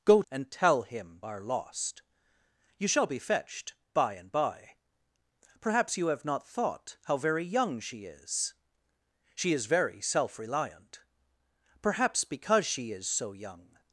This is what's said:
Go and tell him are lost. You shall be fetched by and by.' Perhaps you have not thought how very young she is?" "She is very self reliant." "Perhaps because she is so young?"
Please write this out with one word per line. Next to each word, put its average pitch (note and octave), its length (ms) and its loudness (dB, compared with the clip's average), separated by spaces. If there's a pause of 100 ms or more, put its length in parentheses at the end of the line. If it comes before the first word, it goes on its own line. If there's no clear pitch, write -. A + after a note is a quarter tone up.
Go G#3 160 10 (100)
and C3+ 180 -6
tell D3+ 340 4
him F#2 400 -10
are G#2 220 -10
lost. - 600 -6 (760)
You G3 100 -2
shall B3+ 180 4
be C3+ 120 -4
fetched - 560 -4 (180)
by A#2 220 2
and F#2 180 -16
by.' C#3+ 440 -2 (840)
Perhaps A3+ 360 0
you E3+ 120 0
have D3 160 -2
not C#3+ 220 -2
thought - 500 -4 (100)
how C#3+ 100 2
very D#3 280 0
young F3+ 360 -2
she G#2+ 260 -12
is?" - 480 -6 (800)
"She F3+ 180 0
is B2 140 0
very B2 340 2
self - 380 -2
reliant." A#2+ 640 -8 (800)
"Perhaps A#3 420 0
because F#3+ 420 2
she A#2 260 -4
is F#2+ 160 -8
so A2 240 -4
young?" G2 460 -16 (160)